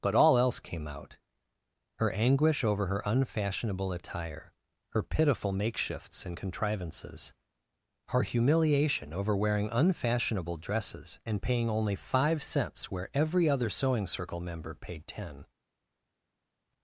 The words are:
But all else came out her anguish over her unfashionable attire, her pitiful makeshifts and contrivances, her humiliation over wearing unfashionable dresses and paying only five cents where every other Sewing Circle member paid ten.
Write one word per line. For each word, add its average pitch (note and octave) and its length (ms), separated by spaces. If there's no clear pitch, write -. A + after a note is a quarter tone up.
But G2+ 140
all C#3 220
else B2 220
came D#2 280
out D2+ 300
her A2 160
anguish C3+ 500
over G#2 240
her G2 180
unfashionable G2+ 880
attire, E2+ 640
her G#2+ 140
pitiful C3 500
makeshifts - 720
and F2 100
contrivances, F#2+ 1000
her B2 160
humiliation D3 920
over G2+ 220
wearing G#2 380
unfashionable A#2 880
dresses - 680
and G#2+ 160
paying A#2+ 260
only G#2+ 280
five D3 440
cents - 480
where F#2 240
every D#3 360
other B2 200
Sewing A#2+ 380
Circle E2+ 320
member E2 360
paid E2 340
ten. D#2 360